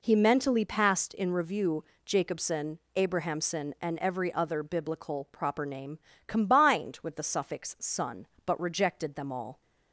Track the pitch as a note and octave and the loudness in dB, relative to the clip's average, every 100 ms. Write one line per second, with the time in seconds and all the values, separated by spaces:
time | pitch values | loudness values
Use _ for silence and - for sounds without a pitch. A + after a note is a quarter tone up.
0 | - G#3+ G#3+ B3+ C#4 A#3 G#3 - G#3 F#3+ | 6 6 8 6 4 2 2 2 2 2
1 | - - F#3 F3+ E3 G3+ F#3+ D#3 - _ | -2 -2 0 0 0 0 0 0 -4 _
2 | - G3 F3 E3+ - D#3 D3+ D#3 _ F#3+ | 0 2 2 -2 -2 -2 -2 -8 _ 0
3 | F#3+ F3+ E3 D3+ - D#3+ C#3+ - F3 E3 | 0 0 -2 -2 -2 -4 -4 -4 -4 -2
4 | F#3 F#3 F3+ D#3+ D#3+ D#3 D3+ E3+ D3+ D#3+ | -2 0 -2 -2 -2 -2 -2 -4 -4 -6
5 | - C#3+ C3 - D3 D3 C#3+ C3+ C3+ D#3 | -6 -6 -8 -4 -4 -2 -6 -6 -10 -12
6 | _ - - A3+ G3+ C4 D4+ F#3+ - - | _ -20 -4 0 2 4 4 4 -2 -8
7 | E3 D3+ - D#3+ C#3 C#3+ - - - - | -10 -8 -4 -4 -4 -8 -10 -10 -8 -4
8 | C3+ G2 - _ - F3 F3 E3+ F#3+ _ | -4 -6 -16 _ -2 -2 -2 0 0 _
9 | D#3 D3 C#3 B2+ A2+ D3 _ _ _ | -8 -6 -6 -6 -8 -14 _ _ _